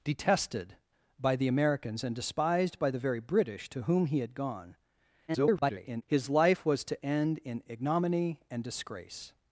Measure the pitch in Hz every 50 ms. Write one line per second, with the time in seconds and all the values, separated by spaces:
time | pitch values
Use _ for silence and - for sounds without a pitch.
0 | _ 147 147 - - - 202 - - - - 107 87 92 - _ _ _ _ _
1 | _ _ _ - 131 131 131 127 135 127 123 143 147 151 143 135 - 113 107 113
2 | - 123 113 123 120 - - - 151 165 175 180 185 175 - _ 156 139 127 127
3 | 123 135 123 117 117 - 170 220 170 117 101 92 - - - 135 107 151 170 185
4 | 180 139 151 143 120 113 123 - 139 135 113 95 87 87 85 _ _ _ _ _
5 | _ _ _ _ _ - 160 - 139 - 208 170 143 139 139 92 - - 120 113
6 | - _ 151 139 120 131 139 151 160 180 185 - - 160 143 135 - - 147 -
7 | - 139 147 147 151 156 160 - _ 131 117 117 - - 117 113 127 143 160 170
8 | 175 175 175 170 175 170 160 - _ _ 123 117 113 123 - - - - 113 92
9 | 87 90 - - - - _ _ _ _